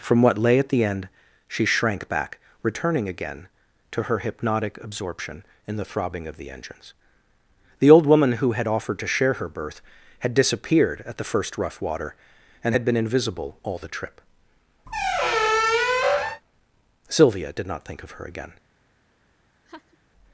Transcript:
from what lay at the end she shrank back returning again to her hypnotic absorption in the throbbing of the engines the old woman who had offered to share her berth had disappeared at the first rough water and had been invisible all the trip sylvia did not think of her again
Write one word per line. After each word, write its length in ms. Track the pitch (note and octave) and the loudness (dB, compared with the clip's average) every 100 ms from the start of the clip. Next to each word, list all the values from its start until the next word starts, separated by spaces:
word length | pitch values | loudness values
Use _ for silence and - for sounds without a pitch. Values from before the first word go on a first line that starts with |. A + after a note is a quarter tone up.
from 220 | - A#2+ | 4 6
what 160 | B2 G#2 | 6 4
lay 180 | A#2 B2+ | 4 4
at 120 | C3+ | 4
the 140 | C3 | 2
end 260 | G#2+ G2 F#2+ _ _ _ _ | 2 -2 -8 _ _ _ _
she 160 | - | -2
shrank 460 | A2 - A#2 G2 - | 0 2 0 -2 -4
back 300 | E2 C#2 - _ _ | -4 -4 -12 _ _
returning 440 | A2+ - E3+ D#3+ G2+ | -4 -2 -2 0 -2
again 400 | F2+ D#2 C#2 - _ _ _ _ | -6 -8 -10 -16 _ _ _ _
to 120 | - | -6
her 140 | G#2+ A2 | -2 -2
hypnotic 640 | A#2 - A#2 A2 G#2 - | -2 -4 -2 0 -2 -8
absorption 640 | G#2+ G#2+ F#2 E2+ - - - _ - | -12 -8 -8 -8 -10 -12 -18 _ -8
in 100 | G#2+ | -6
the 80 | |
throbbing 420 | G2 G#2+ F2+ F2 D#2+ | -4 -4 -4 -6 -10
of 100 | - | -12
the 120 | C#2 | -14
engines 440 | C2 - - - _ _ _ _ _ _ _ _ _ | -14 -16 -18 -20 _ _ _ _ _ _ _ _ _
the 140 | C#3 | 10
old 160 | D#3+ C#3+ | 10 10
woman 260 | D3 C#3 | 6 6
who 200 | A#2 C3 | 2 0
had 140 | G#2+ A2 | 0 0
offered 300 | A2 - G#2 | -2 -2 -6
to 80 | G2+ | -4
share 260 | - C3 | 0 0
her 140 | B2+ F2 | 0 -6
berth 320 | D#2 D2+ - - - - - | -8 -10 -12 -20 -20 -20 -6
had 140 | B2+ | 0
disappeared 680 | B2 B2+ G#2+ - D#3+ G#2 D2+ | 2 2 -2 2 2 2 -2
at 140 | - - | -10 -10
the 40 | |
first 320 | A2 G#2+ F#2 | -2 -2 -2
rough 280 | - F2 - | -4 -6 -4
water 320 | F2+ D#2 D2+ - - - _ - | -6 -6 -8 -12 -20 -20 _ -6
and 100 | A#2+ | -2
had 140 | A#2 | 0
been 120 | A#2 A#2+ | 2 0
invisible 640 | A2 B2+ G#2+ F2 C#2+ - | 2 0 -2 -6 -10 -10
all 140 | A2 F2+ | -10 -10
the 100 | E2 | -10
trip 320 | - - - _ _ _ _ _ _ - A5 F#5+ F5+ B4 A#4 A4 A4 A4+ A#4 B4 B4+ C#5 C#5+ A5 - _ _ _ _ _ _ _ | -10 -12 -14 _ _ _ _ _ _ -14 -6 -4 -2 -2 0 2 2 2 2 0 0 2 0 -2 -12 _ _ _ _ _ _ _
sylvia 460 | - C#3+ G2 C#2+ | 4 4 4 -8
did 140 | - G2 | -10 -8
not 180 | D#2+ | -10
think 180 | - D#2 | -10 -16
of 80 | - | -16
her 140 | - | -16
again 260 | - F2 C#2+ - _ _ _ _ _ _ _ _ _ _ _ D#4+ _ _ _ _ _ | -14 -14 -14 -18 _ _ _ _ _ _ _ _ _ _ _ -20 _ _ _ _ _